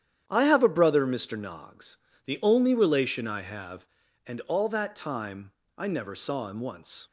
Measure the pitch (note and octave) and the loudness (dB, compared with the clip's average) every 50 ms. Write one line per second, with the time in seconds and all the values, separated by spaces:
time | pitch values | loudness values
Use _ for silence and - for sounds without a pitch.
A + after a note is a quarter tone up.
0 | _ _ _ _ _ _ - A3+ C4+ D4 D#4 C4 C4 G#3+ D#3 E3+ E3+ D#3+ D3 D3 | _ _ _ _ _ _ 0 2 6 6 6 6 6 4 6 6 6 8 8 6
1 | C3+ C3 B2+ A2+ - - A#2 G#2+ G#2 F#2+ E2+ D#2 - G2 G2 - - - - _ | 4 2 -2 -2 -4 -4 -6 -8 -6 -8 -10 -12 -16 -20 -18 -16 -16 -16 -16 _
2 | _ _ _ _ _ - C#3 - - G#3 A3+ B3+ B3 B3+ B3+ A#3 G#3+ E3 D3 C#3 | _ _ _ _ _ -10 -8 0 2 4 4 4 4 2 4 4 4 4 4 2
3 | C3 B2 - - A#2 A2+ G#2 G2+ F#2 F#2 G#2 G#2 F#2+ F2 F#2 F2+ - _ _ _ | 2 0 -2 -4 -4 -6 -6 -6 -8 -10 -10 -12 -10 -12 -14 -16 -16 _ _ _
4 | _ _ _ _ _ - B2 A#2 - - D#3+ F#3+ G#3 A3 G#3+ G#3+ G#3 G3+ G#3 - | _ _ _ _ _ -12 -12 -12 -6 -4 -2 -2 -2 -2 -2 -4 -4 -4 -8 -8
5 | - D#3 C3+ A#2 A2 G2+ G2 G2 G2+ G2+ _ _ _ _ _ - F3 G#3 F3+ C3+ | -6 -6 -6 -4 -6 -6 -10 -12 -14 -16 _ _ _ _ _ -8 -6 -4 -4 -4
6 | G#2+ G2 F#2+ - - - C#3+ C3+ A#2 G2 G2 A2 B2 C3 F#2+ F2 D#2+ - - - | -6 -6 -6 -4 -4 -2 -2 -4 -6 -6 -8 -8 -8 -8 -10 -10 -10 -8 -8 -8
7 | - _ | -10 _